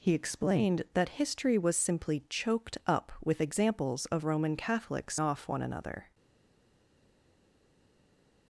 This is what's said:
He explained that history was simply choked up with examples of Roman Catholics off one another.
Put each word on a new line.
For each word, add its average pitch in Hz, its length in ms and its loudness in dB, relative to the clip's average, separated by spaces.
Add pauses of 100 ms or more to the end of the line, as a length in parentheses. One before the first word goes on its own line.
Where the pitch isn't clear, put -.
He 170 140 4
explained 190 680 2 (100)
that 180 260 0
history 254 380 2
was 170 180 2
simply 160 500 0
choked - 600 -2
up - 240 0 (120)
with 160 160 0
examples 151 680 0
of 156 180 -2
Roman 156 340 0
Catholics 151 640 -4
off 147 280 -2
one 139 140 -4
another. - 480 -8 (2500)